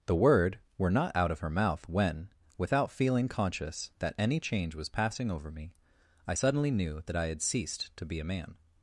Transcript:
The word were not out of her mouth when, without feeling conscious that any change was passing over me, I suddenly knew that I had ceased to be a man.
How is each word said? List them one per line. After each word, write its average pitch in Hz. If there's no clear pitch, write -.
The 90
word 95
were 92
not 127
out 87
of 80
her 80
mouth 85
when, 85
without 135
feeling 127
conscious -
that -
any 123
change 87
was 78
passing 110
over 76
me, 78
I 90
suddenly 143
knew 82
that 87
I 82
had 78
ceased -
to -
be 80
a 76
man. 90